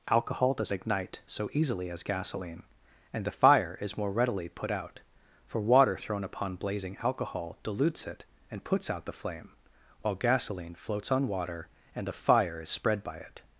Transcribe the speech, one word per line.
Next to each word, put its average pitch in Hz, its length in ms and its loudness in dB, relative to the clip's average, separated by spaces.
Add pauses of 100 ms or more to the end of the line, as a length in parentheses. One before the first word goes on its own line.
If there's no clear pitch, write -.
Alcohol 127 440 2
does 113 200 -2
ignite 98 540 -4
so - 260 -4
easily 117 380 -2
as 87 120 -6
gasoline 92 600 -4 (480)
and 107 140 -6
the - 60 -2
fire 117 500 6
is 101 160 -2
more 101 160 -2
readily 101 360 0
put - 220 -6
out, 92 300 -6 (460)
for - 120 -2
water 110 380 6
thrown 101 260 -4
upon 95 320 -4
blazing 98 480 -4
alcohol 104 600 -4
dilutes 127 440 0
it 87 160 -10 (280)
and 104 140 -10
puts - 260 0
out 87 160 -4
the - 60 -4
flame 87 400 -8 (500)
while 101 140 0
gasoline 95 580 0
floats 104 380 -4
on 135 160 2
water 87 400 -4 (260)
and 101 140 -4
the 92 40 -2
fire 95 480 4
is 80 100 -4
spread 107 340 2
by 80 120 -8
it. - 260 -16 (180)